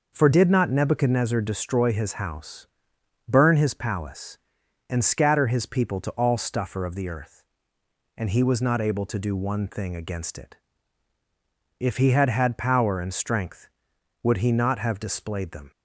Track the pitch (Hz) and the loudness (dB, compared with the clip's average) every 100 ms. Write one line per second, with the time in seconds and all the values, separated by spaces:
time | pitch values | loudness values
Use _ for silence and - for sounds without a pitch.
0 | _ - 151 151 180 190 156 131 143 151 | _ 4 6 6 6 4 4 2 2 2
1 | 131 127 120 117 107 104 - 123 120 107 | 2 2 2 0 -2 -6 0 2 2 0
2 | 104 - 92 76 - - - _ _ _ | -4 -4 -8 -8 -14 -20 -20 _ _ _
3 | _ _ - 131 156 156 147 - 117 92 | _ _ 2 4 6 4 2 -2 -4 -4
4 | 73 69 - - _ _ _ _ _ 123 | -6 -14 -18 -20 _ _ _ _ _ -2
5 | 110 - 147 151 131 120 - 131 117 95 | -2 2 2 4 2 0 -2 -4 -2 -4
6 | - - 120 117 - 120 92 98 90 90 | -6 -2 0 0 -4 -6 -6 -6 -6 -6
7 | 92 80 73 _ _ _ _ _ _ _ | -8 -8 -12 _ _ _ _ _ _ _
8 | _ - 110 110 127 120 123 120 107 101 | _ -8 -2 2 2 2 0 0 0 -2
9 | 98 104 104 95 98 104 101 - 92 87 | -4 -4 -2 -2 -2 -4 -4 -6 -6 -6
10 | 82 85 82 - - - _ _ _ _ | -6 -8 -8 -12 -18 -20 _ _ _ _
11 | _ _ _ _ _ _ _ _ 127 - | _ _ _ _ _ _ _ _ -4 2
12 | 135 131 135 113 127 120 127 131 110 92 | 2 4 2 2 0 0 0 2 2 0
13 | 90 - - 113 90 - - _ _ _ | -4 -6 -4 -4 -4 -12 -20 _ _ _
14 | _ _ 117 110 120 117 123 120 117 101 | _ _ 0 0 2 2 0 -2 -4 -4
15 | 104 - - 101 92 73 69 _ | -6 -8 -6 -6 -6 -10 -16 _